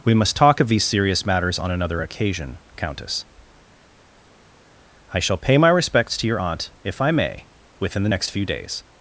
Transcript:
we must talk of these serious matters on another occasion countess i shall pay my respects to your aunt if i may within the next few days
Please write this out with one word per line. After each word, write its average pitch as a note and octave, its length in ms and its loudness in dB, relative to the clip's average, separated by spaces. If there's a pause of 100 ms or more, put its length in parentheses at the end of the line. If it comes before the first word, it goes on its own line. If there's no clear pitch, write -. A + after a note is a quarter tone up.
we A#2 100 4
must A2 220 2
talk C#3+ 240 6
of C3 80 4
these A2 160 2
serious G2 420 0
matters F2+ 340 0
on F2 100 -4
another F2 320 -2
occasion E2 560 -6 (180)
countess - 500 -8 (1900)
i F#2+ 60 2
shall F#2 180 0
pay C3+ 200 4
my E3 120 6
respects E3 480 0
to A#2 100 -2
your A2 140 -2
aunt E2+ 300 -6 (120)
if - 180 -6
i C#3+ 120 2
may D#2+ 340 -2 (320)
within G2 240 -2
the G#2 80 0
next G2 220 -2
few G2+ 160 -4
days - 380 -8 (160)